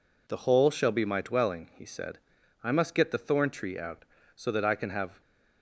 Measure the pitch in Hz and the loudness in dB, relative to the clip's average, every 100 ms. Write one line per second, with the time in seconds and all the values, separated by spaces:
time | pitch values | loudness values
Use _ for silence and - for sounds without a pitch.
0 | _ _ _ 110 - 127 143 143 127 107 | _ _ _ -4 4 6 6 4 0 0
1 | 104 98 - 120 110 85 80 - 80 - | 0 -2 0 0 0 -2 -12 -18 -14 -10
2 | 82 - _ _ _ _ 113 147 160 - | -10 -12 _ _ _ _ -2 0 0 2
3 | 156 120 - 143 143 - 98 92 82 82 | 0 0 0 0 0 -2 -8 -6 -8 -10
4 | _ _ _ - - 107 104 107 95 101 | _ _ _ -6 -2 0 0 0 -2 -4
5 | 95 - _ _ _ _ | -6 -8 _ _ _ _